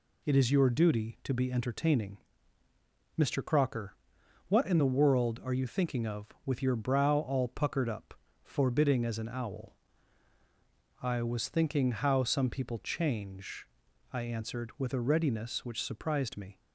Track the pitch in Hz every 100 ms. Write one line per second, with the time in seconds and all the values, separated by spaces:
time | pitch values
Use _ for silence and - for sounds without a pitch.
0 | _ _ - 139 120 139 131 120 170 117
1 | 110 - - 127 127 123 120 - 165 135
2 | 98 101 _ _ _ _ _ _ _ _
3 | _ - 147 - - 151 131 117 98 _
4 | _ _ _ _ _ 214 - 170 139 131
5 | 147 127 120 117 123 127 127 - 175 123
6 | 113 104 104 - - 131 131 120 104 135
7 | 143 147 156 135 127 - 147 139 117 101
8 | _ - _ _ - - 131 123 143 131
9 | 117 110 113 123 113 98 - _ _ _
10 | _ _ _ _ _ _ _ _ _ _
11 | 127 123 117 120 - 170 160 147 127 110
12 | 143 135 123 - 127 - 123 117 - -
13 | 165 113 98 95 92 - - _ _ _
14 | _ 127 120 117 113 120 117 - 131 127
15 | 120 156 160 113 113 - 123 113 - 113
16 | 160 147 131 - 98 - _